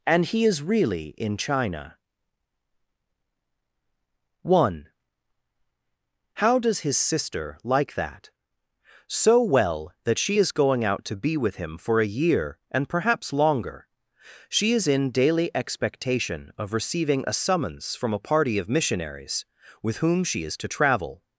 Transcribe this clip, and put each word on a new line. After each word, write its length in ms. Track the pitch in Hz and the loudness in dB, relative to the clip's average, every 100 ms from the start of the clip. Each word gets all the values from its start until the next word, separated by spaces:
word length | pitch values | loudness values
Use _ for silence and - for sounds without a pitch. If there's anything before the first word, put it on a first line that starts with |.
"And 200 | - 170 | 2 2
he 180 | 165 226 | 2 2
is 200 | 226 156 | 2 2
really 500 | 151 226 143 87 78 - | 0 2 2 0 -6 -6
in 200 | 107 101 | -4 -2
China 600 | - 135 113 78 69 - _ _ _ _ _ _ _ _ _ _ _ _ _ _ _ _ _ _ _ _ _ _ _ _ | -2 -2 -2 -4 -10 -20 _ _ _ _ _ _ _ _ _ _ _ _ _ _ _ _ _ _ _ _ _ _ _ _
one 440 | 156 180 120 80 76 _ _ _ _ _ _ _ _ _ _ _ _ _ _ | 2 4 4 0 -12 _ _ _ _ _ _ _ _ _ _ _ _ _ _
How 240 | - 220 254 | 0 2 4
does 220 | 233 208 | 2 0
his 180 | 147 131 | 0 0
sister 640 | - - - 85 76 73 | 2 0 -2 -6 -8 -10
like 300 | 113 135 143 | 0 0 0
that?" 380 | - 78 67 - _ _ _ _ _ _ - | -4 -6 -8 -20 _ _ _ _ _ _ -20
"So 340 | _ - 208 240 | _ 2 6 6
well 540 | 226 131 92 78 78 _ | 6 4 2 -2 -8 _
that 140 | - 113 | -2 -2
she 220 | - 208 | 2 2
is 160 | 185 | 2
going 280 | - 139 131 | 4 2 2
out 220 | 107 98 - | 0 -2 -4
to 100 | 98 | -4
be 200 | 151 156 | -2 0
with 220 | 110 - | -2 -2
him 200 | 82 80 | -10 -8
for 220 | - 113 | 0 2
a 140 | 107 | 2
year, 440 | 107 170 120 73 - _ | 0 2 2 0 -10 _
and 160 | 131 143 | -4 -2
perhaps 460 | 170 214 226 - | -2 0 -2 -2
longer. 560 | 143 151 135 - - _ _ _ _ - - _ | 2 2 2 -4 -12 _ _ _ _ -20 -20 _
She 240 | - 214 | -2 0
is 160 | 233 165 | 2 2
in 240 | 139 135 | 2 2
daily 400 | 123 135 165 170 | 2 2 2 -2
expectation 1000 | 127 - - 113 - 127 127 - 82 71 - | -4 -6 -4 -4 -4 -2 -2 -2 -8 -10 -10
of 140 | 104 | -4
receiving 540 | 110 - 175 147 139 - | -2 -2 -2 0 0 0
a 60 | |
summons 640 | - - 185 104 71 - - | -2 0 0 -2 -6 -10 -4
from 180 | 120 | -4
a 120 | 104 - | -4 0
party 320 | 156 135 104 | 0 2 0
of 120 | 92 | 0
missionaries 720 | 147 - 98 78 69 67 - - _ - - | -2 0 -2 -4 -10 -8 -8 -8 _ -20 -6
with 160 | 110 113 | -6 -2
whom 260 | 165 175 | 0 0
she 200 | 180 92 78 | -2 -4 -6
is 100 | - | -6
to 140 | 101 | -8
travel. 520 | - 143 120 76 69 _ | 0 2 2 -2 -12 _